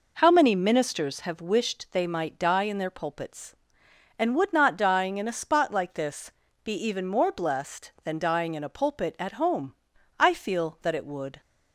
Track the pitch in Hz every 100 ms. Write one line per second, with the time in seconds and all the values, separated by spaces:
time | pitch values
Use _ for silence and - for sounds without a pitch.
0 | _ - 330 349 269 190 196 247 247 -
1 | 143 - 185 160 170 220 233 - - 185
2 | 175 165 160 - 170 185 208 202 185 -
3 | 151 - 139 - - _ _ _ _ _
4 | _ - 226 269 392 320 285 180 196 185
5 | 190 196 220 226 - 302 285 196 180 -
6 | 151 - - _ _ _ - 202 220 190
7 | 185 208 359 277 165 135 147 - - _
8 | - 160 165 165 170 156 147 - 294 -
9 | 170 - 185 208 339 262 135 _ _ _
10 | _ - 320 339 - 180 160 - 170 156
11 | 143 143 135 - _ _ _